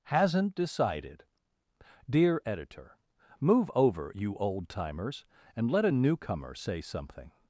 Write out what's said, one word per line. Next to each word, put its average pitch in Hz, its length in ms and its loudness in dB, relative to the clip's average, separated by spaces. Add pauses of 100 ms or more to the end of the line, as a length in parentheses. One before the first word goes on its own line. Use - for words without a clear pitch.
Hasn't 190 520 2
Decided 85 680 -2 (840)
Dear 165 360 4
Editor: 80 520 -8 (420)
Move 202 360 4
over, 87 380 2
you 101 240 -4
old 95 320 -4
timers, 87 560 -8 (300)
and 117 140 0
let 202 160 2
a 180 60 4
newcomer 123 640 0
say 87 260 -6
something. 73 520 -12 (180)